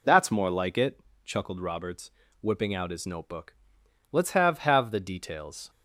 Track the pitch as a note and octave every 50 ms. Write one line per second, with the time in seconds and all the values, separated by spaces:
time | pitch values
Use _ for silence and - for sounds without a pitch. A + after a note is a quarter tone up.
0 | _ C#3 E3 F#3 - - A2+ G#2+ F#2+ F2+ F2+ F2+ F#2 F#2+ - A#2+ B2+ C3+ - _
1 | _ _ _ _ _ - - G#2 F#2+ - F#2 F2+ F#2 F2 E2+ E2+ F2 F2+ F2 -
2 | - - _ _ _ _ _ _ - G#2+ G#2+ - A2 G2+ G2+ F#2 F2+ F2 F2 E2
3 | - F#2 F2 E2 D#2 _ F2 D#2+ - - _ _ _ _ _ _ _ _ _ _
4 | _ _ - D#3 F3+ - - F#3+ F3+ F3 D#3+ - - D3 C#3+ C3+ B2 A2+ G#2+ G#2
5 | F#2 F#2 F#2 F2+ - - E2+ D#2 D2+ D2+ - - - - _ _